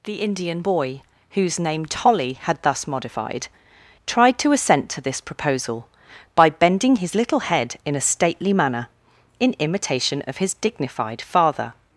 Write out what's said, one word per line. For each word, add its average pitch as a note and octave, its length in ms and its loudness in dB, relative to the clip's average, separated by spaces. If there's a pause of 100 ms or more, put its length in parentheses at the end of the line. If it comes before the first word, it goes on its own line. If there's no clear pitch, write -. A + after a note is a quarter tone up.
The G#3+ 180 -8
Indian F3+ 400 -4
boy, D3+ 420 -2 (300)
whose F3+ 280 0
name D#3 260 -2
Tolly D3 480 0
had - 280 -4
thus - 260 0
modified, B2 600 -6 (580)
tried B3+ 320 4
to D4 140 2
assent F3 380 2
to - 120 -10
this C3+ 180 -6
proposal B2+ 680 -4 (480)
by D#3+ 140 8
bending F#3+ 460 4
his F3+ 200 -4
little A#3+ 260 0
head C3 440 -2
in D3 120 -2
a C3+ 40 -2
stately - 520 0
manner, C3 360 0 (520)
in B3+ 180 2
imitation D3 720 -2
of C3+ 100 -10
his F#3 160 -2
dignified B2 680 -4
father. C#3+ 540 0 (240)